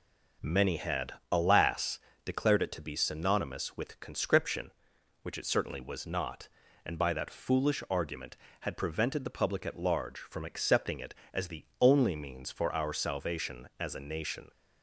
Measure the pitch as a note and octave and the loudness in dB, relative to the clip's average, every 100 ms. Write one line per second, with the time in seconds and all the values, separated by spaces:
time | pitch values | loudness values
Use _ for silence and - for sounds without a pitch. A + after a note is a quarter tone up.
0 | _ _ _ _ - F2+ G2 E2 - C#2 | _ _ _ _ 0 2 2 0 -2 -4
1 | C2 - _ F2 F2 G2+ C#2+ - - - | -4 -10 _ 2 6 6 6 0 -6 -6
2 | _ _ - - A2 G#2 F2 - D#2 D2 | _ _ -8 0 4 4 2 -4 -8 -4
3 | - D#2 F#2 G2+ D2 C2 - - D#2 - | -4 0 2 2 0 -6 -8 -6 -8 -8
4 | - D2+ - D#3 - - A1+ _ _ _ | -10 -8 2 2 2 -6 -8 _ _ _
5 | _ _ F2 - - A2 - C2+ C2 C#2 | _ _ -8 -6 0 0 0 -6 -6 -8
6 | E2 F2+ C2+ - - _ _ _ - E2 | -4 -2 -2 -8 -18 _ _ _ -8 0
7 | E2+ D#2 - - - C3 C#3+ C#3 - F#2 | 0 0 -4 -8 2 2 4 0 0 0
8 | E2 C2 B1+ - - - - F#2 F2 D#2+ | 0 -6 -10 -16 -20 -8 -8 -2 -2 2
9 | A#2+ D3 C3 - G2 F#2+ E2+ D#2+ F2+ D#2+ | 0 0 -6 0 0 0 -6 -2 0 2
10 | A#1+ - - - D#2 - - A#2+ - D2 | -2 -10 -10 -8 -8 -4 2 2 2 -6
11 | C2 - - - F2+ D#2+ - _ B2+ C#3+ | -8 -14 -8 -6 -4 -8 -12 _ 8 8
12 | A2+ D#2 C#2+ C2 C2 - E2 D#2+ D#2 D2+ | 4 0 -6 -8 -12 -2 0 0 -2 -2
13 | D2+ C#2+ E2 E2+ - B1 C2 _ E2 D2+ | -4 -2 -4 -4 -6 -8 -14 _ -6 -6
14 | C#2 D#2+ D#2 - - _ _ _ | -6 -4 -4 -8 -12 _ _ _